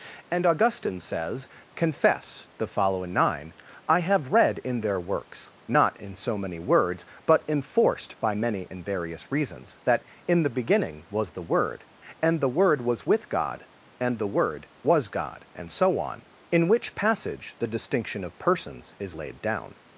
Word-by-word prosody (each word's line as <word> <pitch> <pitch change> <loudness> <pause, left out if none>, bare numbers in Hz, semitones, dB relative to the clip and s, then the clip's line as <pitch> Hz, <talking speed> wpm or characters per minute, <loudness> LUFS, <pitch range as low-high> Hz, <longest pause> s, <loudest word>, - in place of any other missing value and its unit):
And 175 +1 +2
Augustine 170 - +2
says 90 +10 -4 0.3
(Confess. 160 -4 +1
the - - -1
following, 95 -2 -1
nine): 80 0 +1 0.3
"I 160 +2 +6
have 175 -6 +1
read - - +5
in 125 -2 -2
their 100 -3 0
works, 90 +3 -6 0.2
not - - +5
in 100 -2 -11
so 105 +2 -2
many 95 -3 -5
words, 90 +1 +2 0.2
but 160 - +6
enforced 150 +10 +1
by 110 -2 +1
many 105 -3 -2
and 90 -1 -10
various 85 -5 -5
reasons, 145 0 -3
that - - +2 0.2
in 175 -1 +5
the 145 - +2
beginning 100 - 0
was 105 -2 -1
the 90 - -8
Word, 85 - 0 0.3
and 165 0 +2
the 135 - +3
Word 155 0 +4
was 120 -1 -1
with - - +2
God, - - -2 0.3
and 125 -1 0
the 105 - -1
Word 100 - -1
was - - +4
God," - - -6
and 85 -2 -11
so 185 -1 +3
on; - - -6 0.2
in 170 -1 +4
which 225 +5 +2
passage 215 0 -1
the 115 - -1
distinction 115 0 -2
of - - -10
persons - - -1
is 95 -4 -7
laid - - -10
down. - - -3
115 Hz, 170 wpm, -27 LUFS, -, 0.3 s, I